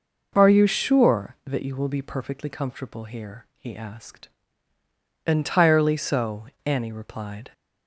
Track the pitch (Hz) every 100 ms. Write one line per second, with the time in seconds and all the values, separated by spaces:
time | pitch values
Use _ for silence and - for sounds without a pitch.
0 | _ _ _ 202 196 202 208 - - 269
1 | 196 107 101 - - 131 135 131 139 139
2 | 135 135 - 139 147 - 131 - 131 120
3 | 110 113 104 110 _ _ 127 107 110 110
4 | - - - _ _ _ _ _ _ _
5 | _ _ - 156 143 - 165 156 151 151
6 | - 135 113 107 107 _ - 139 113 110
7 | 107 113 104 101 - _ _ _